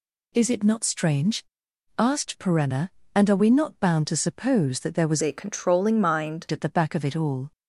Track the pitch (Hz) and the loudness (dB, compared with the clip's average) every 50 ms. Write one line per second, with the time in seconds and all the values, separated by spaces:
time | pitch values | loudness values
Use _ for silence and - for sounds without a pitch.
0 | _ _ _ _ _ _ _ 233 226 247 240 208 208 208 220 226 - - - - | _ _ _ _ _ _ _ 0 2 2 0 2 2 0 2 2 -4 -6 -4 0
1 | - 165 147 139 147 202 226 - _ _ _ _ _ _ _ _ _ _ _ - | 0 2 2 2 2 0 -2 -2 _ _ _ _ _ _ _ _ _ _ _ 0
2 | 214 254 285 294 - - - _ - 190 170 160 147 135 127 131 165 190 _ - | 0 0 0 -2 -6 -10 -12 _ -2 0 0 2 0 0 -2 -4 -4 -6 _ -20
3 | - - _ 202 208 190 202 185 208 220 247 277 311 294 - _ - 180 165 156 | -20 -2 _ 2 4 4 4 4 4 4 4 4 2 -2 -4 _ 0 2 2 2
4 | 156 - 165 147 - 175 - - - 254 277 220 151 135 127 - - 165 170 175 | 0 -2 -2 -4 -4 -4 -6 -4 -2 0 2 2 2 0 -2 -4 -6 -4 -2 0
5 | 165 151 160 139 156 147 - - - 202 - - - 185 175 180 196 220 226 220 | 0 0 0 -2 -2 -4 -6 -8 -12 -10 -10 -4 0 2 2 2 2 2 2 2
6 | 196 170 156 156 156 151 156 165 - - 156 - - 156 _ 175 165 151 - 165 | 2 2 0 0 -2 -6 -8 -10 -6 -6 -6 -4 -4 -2 _ 0 0 0 -2 -2
7 | 147 143 - 160 160 147 131 127 131 147 _ _ _ | -4 -2 -2 -2 -2 -2 -2 -4 -6 -10 _ _ _